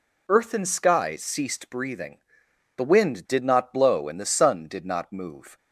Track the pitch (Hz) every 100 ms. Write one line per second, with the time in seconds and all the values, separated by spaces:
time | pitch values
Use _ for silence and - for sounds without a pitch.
0 | _ _ - 214 226 220 185 - 180 170
1 | 80 80 - - 135 - - 123 135 107
2 | 76 73 _ _ _ _ _ - 127 202
3 | 202 180 - 131 127 127 123 131 131 90
4 | 73 85 104 - 156 95 80 95 90 87
5 | - 98 90 69 - - _